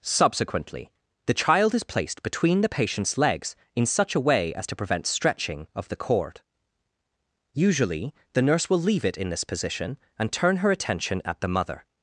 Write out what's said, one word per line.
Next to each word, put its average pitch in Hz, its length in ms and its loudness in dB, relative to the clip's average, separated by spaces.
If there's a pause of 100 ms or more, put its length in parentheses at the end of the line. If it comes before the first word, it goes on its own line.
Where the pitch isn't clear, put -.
Subsequently - 880 0 (360)
the 123 60 2
child 202 420 4
is 226 80 -2
placed - 400 -6
between 175 380 2
the 220 80 0
patient's - 480 -2
legs 127 380 0 (200)
in 120 100 2
such - 300 0
a 165 40 4
way 123 340 2
as - 140 -8
to - 100 -8
prevent 90 300 -2
stretching - 720 -2
of - 140 -8
the - 80 -6
cord. - 440 -2 (1120)
Usually 135 600 2 (200)
the 127 80 4
nurse 147 280 2
will 185 100 4
leave 180 260 0
it 92 120 0
in 92 120 -2
this 82 140 -4
position 90 540 -4 (200)
and 110 140 -2
turn 185 260 2
her 202 140 2
attention 95 540 -2
at 87 160 -6
the 92 80 -2
mother. 90 360 -2 (180)